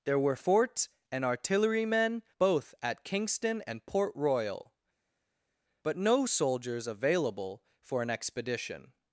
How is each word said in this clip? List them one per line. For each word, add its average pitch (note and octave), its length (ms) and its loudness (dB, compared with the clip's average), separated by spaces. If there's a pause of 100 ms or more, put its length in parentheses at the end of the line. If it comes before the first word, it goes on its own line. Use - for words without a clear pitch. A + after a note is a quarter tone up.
There C#3 160 2
were C#3 160 2
forts G#3+ 560 2 (220)
and C3 140 -2
artillerymen A3 960 0 (140)
both F#3 460 2
at A#2+ 220 -4
Kingston A3 640 -2
and A2+ 200 -10
Port G3 280 0
Royal, B2+ 600 0 (1080)
but D#3 140 -2
no A#3 280 4
soldiers B2 600 -2
available A2 760 -2 (180)
for B2 220 -2
an A#2 80 -2
expedition. A2+ 840 -6 (200)